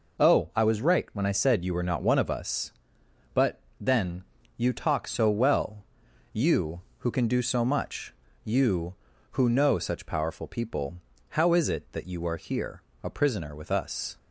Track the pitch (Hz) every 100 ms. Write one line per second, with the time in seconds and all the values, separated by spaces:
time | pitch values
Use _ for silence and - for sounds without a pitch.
0 | _ - 156 147 82 - 110 107 139 180
1 | - 101 98 98 139 110 90 87 87 82
2 | 98 143 95 65 - - - _ _ _
3 | _ _ _ - 131 - _ _ 107 127
4 | 90 87 - _ _ - 120 123 165 139
5 | - - 110 104 131 107 76 104 - _
6 | _ _ _ 104 147 131 78 87 - _
7 | 123 127 117 123 123 123 117 139 - -
8 | - _ _ _ 110 123 127 90 85 -
9 | _ _ _ - 123 123 147 95 - 85
10 | - 80 80 - 78 - 113 76 69 87
11 | _ _ _ - 170 175 120 78 - -
12 | 90 87 85 82 - 127 60 - _ _
13 | 90 - 147 107 76 73 76 98 73 -
14 | - - _